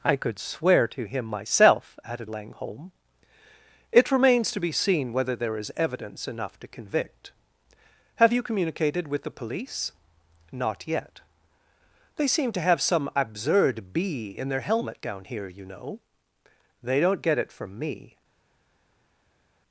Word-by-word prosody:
"I - - +4
could 115 -7 -4
swear 170 - +4
to 120 -1 -7
him 130 +3 -4
myself," 105 -1 +5
added 115 -1 -9
Langholm. 110 - -10 1.0
"It 250 +3 +7
remains 255 -3 +5
to 205 - -4
be 170 -2 -1
seen 150 - +1
whether 130 0 -1
there 115 -2 -3
is 105 - -7
evidence 165 -1 -3
enough - - -7
to - - -14
convict." - - -6 0.8
"Have 230 -1 +7
you 245 0 +2
communicated 175 -6 -1
with 145 0 -3
the - - -5
police?" - - -6 0.6
"Not 125 0 -4
yet." 160 0 -4 1.0
"They 295 -2 0
seem 260 -5 +2
to 180 - -2
have 175 0 +4
some 160 -6 +2
absurd 115 - +1
bee 145 - -3
in 130 +7 -7
their 135 -1 -2
helmet 225 +3 -2
down 95 -2 -7
here, 105 -5 -7
you 95 +1 -15
know." 95 0 -11 0.8
"They 130 +3 +1
don't 185 +4 +2
get 160 -3 +2
it - - -2
from 95 -1 -12
me." 150 +3 -8
140 Hz, 145 wpm, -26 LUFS, 110-180 Hz, 1.0 s, It